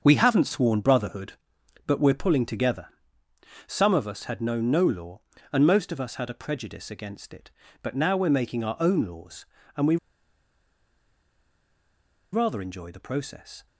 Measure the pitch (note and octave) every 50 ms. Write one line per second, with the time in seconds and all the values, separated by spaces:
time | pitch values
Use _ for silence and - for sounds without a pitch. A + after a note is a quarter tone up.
0 | _ C#3+ D3 A2+ - B3 A3+ G3+ C#3+ - - - C3 A#2 A2 G#2+ G2+ C3+ C3+ B2
1 | G#2 F#2 - G2 G2 - - _ _ _ _ _ _ _ _ - _ - D3 -
2 | D3 C#3 C#3 C#3 - G3 D#3+ C3+ A#2 - A#2 G2+ B2+ B2+ G2+ F2+ - - _ _
3 | _ _ _ _ _ _ _ _ _ - - - - - - - G3 G#3+ G3 D3
4 | G#2 G#2 G2 - - - A#2 G2 A2+ A#2 A#2 A#2 A2+ A#2+ C3+ E3 F#3 D#3+ G#2 F2
5 | E2+ F2 F#2 - _ _ _ - - _ - C3+ C#3+ D#3+ F#3+ G#3 - - E3+ C3+
6 | C3 A#2 - - B2+ - A#2+ _ - - D3+ C#3 A#2+ F#2+ - F2 - - G#2 -
7 | G#2 G2+ G2 E2 - - - - _ - _ _ _ - _ _ - A#2 A#2+ C3
8 | D3 F3+ G3 F#3+ F#3+ E3+ C#3+ C3+ A#2+ - - A#2 A2+ A2 A2+ - E3 F3 G3+ E3+
9 | A2+ F2+ E2+ E2 E2+ F2+ - - - _ _ _ _ - _ - C#3+ D3+ E3 E3+
10 | _ _ _ _ _ _ _ _ _ _ _ _ _ _ _ _ _ _ _ _
11 | _ _ _ _ _ _ _ _ _ _ _ _ _ _ _ _ _ _ _ _
12 | _ _ _ _ _ _ - A3 A#3 A3 C#3+ G2+ F#2+ F#2 F2 F#2 E2+ F2 - -
13 | - - B2 C#3+ C#3 - - - - - - - - _ _